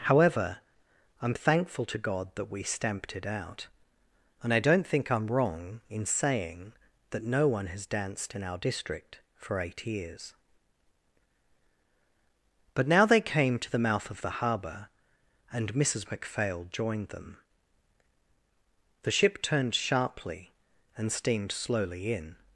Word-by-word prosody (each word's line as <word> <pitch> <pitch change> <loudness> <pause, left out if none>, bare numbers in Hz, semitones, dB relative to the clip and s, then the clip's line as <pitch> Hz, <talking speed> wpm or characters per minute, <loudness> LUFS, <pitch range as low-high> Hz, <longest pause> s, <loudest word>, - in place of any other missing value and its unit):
However, 135 - +6 0.6
I'm 120 0 0
thankful 160 -4 +2
to 105 - -5
God 95 -3 -4
that 100 0 -7
we 100 0 -7
stamped 105 -3 -3
it 95 +1 -8
out, 100 -5 -7 0.7
and 120 - -2
I 115 - +7
don't 165 +8 +5
think 140 -4 0
I'm 110 -3 +1
wrong 110 -4 -1
in 110 -2 -5
saying 100 - 0 0.4
that - - -5
no 135 +6 +3
one 105 -8 0
has 100 +3 -9
danced 100 -1 -4
in 100 - -7
our 90 -1 -6
district - - -5 0.2
for 100 -2 -4
eight 85 +1 -8
years." 100 -7 -7 2.4
But 130 0 +1
now 180 +7 +9
they 225 0 +8
came 140 - +2
to - - -6
the 120 -2 +2
mouth 105 -2 0
of 105 - -12
the - - -4
harbour 115 -4 -3 0.6
and 115 -3 -4
Missus 115 -8 +2
Macphail 95 -5 -4
joined 110 -2 -3
them. - - -14 1.6
The - - 0
ship 200 0 +5
turned 130 -8 +1
sharply 125 -2 -1 0.4
and 110 0 -3
steamed 110 -5 0
slowly 100 -2 -2
in. 85 -5 -9
110 Hz, 140 wpm, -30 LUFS, 100-130 Hz, 2.4 s, now